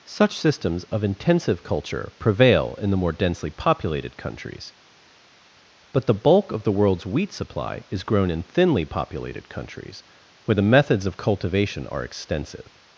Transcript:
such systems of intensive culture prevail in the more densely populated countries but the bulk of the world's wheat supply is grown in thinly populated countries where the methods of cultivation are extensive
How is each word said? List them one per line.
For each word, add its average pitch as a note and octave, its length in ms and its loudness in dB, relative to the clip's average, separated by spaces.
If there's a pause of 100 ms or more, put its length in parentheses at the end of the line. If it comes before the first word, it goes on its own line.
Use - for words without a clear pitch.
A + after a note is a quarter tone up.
such - 340 0
systems F2 480 0
of G#2 180 -2
intensive G#2+ 600 0
culture - 580 -6
prevail G2 640 4
in G#2 80 -2
the G2 80 2
more F2+ 140 0
densely F2 400 -2
populated D#2 640 -2
countries - 580 -12 (1160)
but - 160 0
the A2+ 80 2
bulk E3+ 380 4
of G#2+ 100 -6
the G#2+ 100 0
world's G2 340 2
wheat D3+ 260 -2
supply - 580 -8
is G2+ 140 -6
grown G2 260 2
in E2+ 140 -4
thinly D#3+ 400 2
populated C2 640 -8
countries - 560 -14 (400)
where A2+ 100 2
the G2 80 2
methods A2+ 440 4
of F2+ 100 -4
cultivation G2 720 -2
are B1+ 160 -8
extensive - 760 -10 (180)